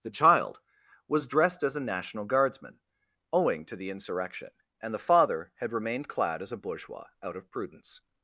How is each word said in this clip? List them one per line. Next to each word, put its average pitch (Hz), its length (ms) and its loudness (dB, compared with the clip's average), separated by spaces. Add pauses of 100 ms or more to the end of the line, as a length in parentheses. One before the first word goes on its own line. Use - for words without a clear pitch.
The 110 80 -8
child 139 500 4 (460)
was 143 200 0
dressed 160 340 4
as 135 140 0
a 143 100 -4
National 101 400 -4
Guardsman, 127 540 0 (520)
owing 120 340 2
to - 100 -10
the 95 160 -6
insurrection, 92 580 -6 (320)
and 113 120 -6
the 104 120 -8
father 131 520 4
had 113 160 -4
remained 117 360 -4
clad 85 320 -2
as 98 100 -8
a 117 60 -6
bourgeois - 520 -10 (140)
out 90 140 -8
of 92 140 -12
prudence. 80 500 -10 (240)